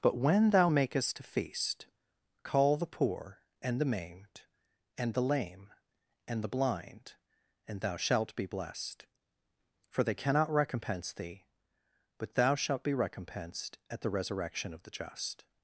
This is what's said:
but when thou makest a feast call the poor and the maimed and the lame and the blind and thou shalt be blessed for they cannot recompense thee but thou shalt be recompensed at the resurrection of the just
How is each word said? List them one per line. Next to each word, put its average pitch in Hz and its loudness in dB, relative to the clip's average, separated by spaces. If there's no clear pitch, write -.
but 113 4
when 185 6
thou 185 8
makest 143 2
a 123 -14
feast - -4
call 143 4
the 165 -2
poor 95 -2
and 127 0
the 151 2
maimed 95 -6
and 117 -2
the 127 2
lame 98 -2
and 110 -2
the 104 -4
blind 127 -2
and 101 -6
thou 90 -2
shalt 110 0
be 98 -2
blessed - -8
for - 0
they 110 0
cannot 139 2
recompense 120 -2
thee 90 -10
but - -8
thou 131 6
shalt 135 -2
be 147 0
recompensed 92 -4
at - -8
the 117 0
resurrection 95 -2
of 80 -14
the - -16
just - -8